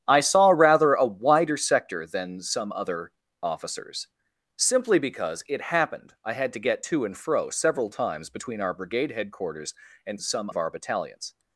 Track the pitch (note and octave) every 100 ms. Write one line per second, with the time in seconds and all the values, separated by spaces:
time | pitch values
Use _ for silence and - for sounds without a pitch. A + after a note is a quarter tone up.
0 | - C#3+ C#3 F#3+ G3 D#3+ D#3+ D#3 D3+ C#3
1 | B2+ F#2+ B2 D3+ E3 D3 - C3 - F2
2 | E2 F#2+ F#2 F2+ F2+ A#2+ G#2 F#2+ G2 E2+
3 | E2+ _ _ _ E2+ D#2+ E2 - - -
4 | - _ _ _ _ - - B3+ B3 F3+
5 | C3+ - F2 E2+ - C#3 - E3+ D3+ -
6 | - _ A2 A2+ C3 A#2+ A#2+ A2 - D#3
7 | G#2+ - - C3+ C#2+ - D#3+ C#3 G#2+ -
8 | A2+ D#2 D#2+ G#2+ - G#2+ F#2+ F2 F2+ A#2
9 | D3 A2+ G#2 - F#2 D#2 D2+ - - _
10 | - G#2 - A#2 G#2 F2+ E2 E2+ - G#2+
11 | D2 G1+ - _ _